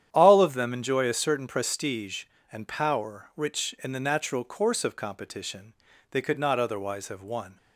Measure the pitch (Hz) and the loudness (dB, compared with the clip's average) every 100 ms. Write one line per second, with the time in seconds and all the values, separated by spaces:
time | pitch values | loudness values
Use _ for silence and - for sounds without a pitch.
0 | _ 156 185 202 180 127 120 123 123 131 | _ 8 10 10 8 2 -2 -2 0 2
1 | 123 117 - 143 127 131 120 - 151 117 | 2 0 0 -2 -2 -4 -2 -2 -4 -4
2 | 98 101 - _ _ 110 107 - 151 135 | -6 -10 -14 _ _ -14 -10 -2 0 0
3 | 107 101 - - 147 - - - 135 131 | -4 -12 -18 -6 -6 -4 -8 -8 -8 -4
4 | 139 151 - 131 123 - 214 240 120 - | -2 -2 -2 -4 -6 -2 -2 0 -4 -4
5 | 107 95 101 104 - 98 104 _ _ - | -10 -10 -12 -10 -10 -12 -18 _ _ -20
6 | _ 135 131 147 143 123 117 104 98 101 | _ -4 -2 -2 0 0 0 -2 -6 -8
7 | - 98 98 117 101 92 _ | -10 -14 -10 -10 -10 -20 _